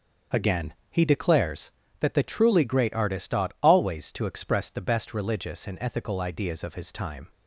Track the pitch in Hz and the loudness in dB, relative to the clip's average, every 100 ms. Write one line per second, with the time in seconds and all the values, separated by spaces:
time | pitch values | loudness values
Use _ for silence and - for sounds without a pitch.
0 | _ _ _ - 104 87 78 - _ - | _ _ _ 0 2 0 -4 -10 _ 0
1 | 151 143 - 156 80 73 - _ _ _ | 2 2 4 4 2 -4 -12 _ _ _
2 | 147 - - - 226 190 127 131 117 113 | -2 0 -2 2 4 4 2 2 0 0
3 | 104 95 - 110 92 - 151 180 104 80 | -2 -2 -2 -2 -2 2 6 6 4 -4
4 | - - 104 - - 107 - - 92 113 | -8 -4 -4 -4 -2 -2 -2 -6 -2 -2
5 | - 110 101 107 87 76 - 92 123 - | -2 -4 -2 -4 -4 -8 -8 -6 -4 -4
6 | - 92 90 87 95 82 87 - 82 - | -4 -4 -4 -4 -4 -4 -6 -6 -8 -6
7 | 90 71 73 _ | -8 -8 -16 _